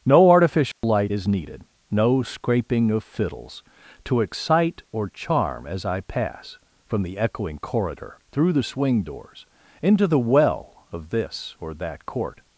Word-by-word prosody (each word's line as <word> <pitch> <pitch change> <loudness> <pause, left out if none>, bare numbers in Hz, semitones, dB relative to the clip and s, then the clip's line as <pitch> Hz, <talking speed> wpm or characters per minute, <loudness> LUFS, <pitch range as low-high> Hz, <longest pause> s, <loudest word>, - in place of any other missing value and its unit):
No 175 +7 +9
artificial 165 -9 +4
light 105 -2 +2
is 100 -1 -3
needed, 95 -8 -3 0.3
no 120 +5 +3
scraping 120 -1 0
of 110 0 0
fiddles, - - -7 0.4
to 120 -2 +1
excite 165 - +1
or 105 -3 -3
charm - - -2
as 95 +1 -7
I 90 +1 -2
pass 95 - -6 0.3
from 105 -3 -1
the 95 +3 -8
echoing 105 -8 -3
corridor, - - -5
through 165 +6 +2
the 140 -4 +2
swing 130 -2 0
doors, 80 - -14 0.4
into 200 +2 +5
the 155 -5 +3
well 130 +5 +2
of 85 -2 -10
this 115 +3 -5
or 80 -1 -9
that 80 -1 -9
court. - - -6
115 Hz, 155 wpm, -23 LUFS, 95-140 Hz, 0.4 s, No